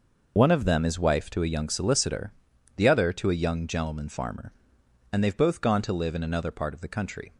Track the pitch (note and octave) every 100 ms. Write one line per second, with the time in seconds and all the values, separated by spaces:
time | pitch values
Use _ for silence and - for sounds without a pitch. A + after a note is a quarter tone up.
0 | _ _ _ G2 C#3 E3+ G2 D#2+ E2 E2+
1 | E2+ D2 - - E2 D#2 D2+ - F#2 C#3
2 | - - G#2+ - _ _ _ - A2 D3
3 | F2 F2 G2+ F2 E2 E2 E2 E2+ D#2+ D2+
4 | D2 - A#1+ - - _ _ _ _ _
5 | _ G2+ G#2 - D#3 E3 A#2+ G#2 G2 F2
6 | E2 E2 E2 E2+ E2 - D2+ E2 E2 -
7 | F#2+ - -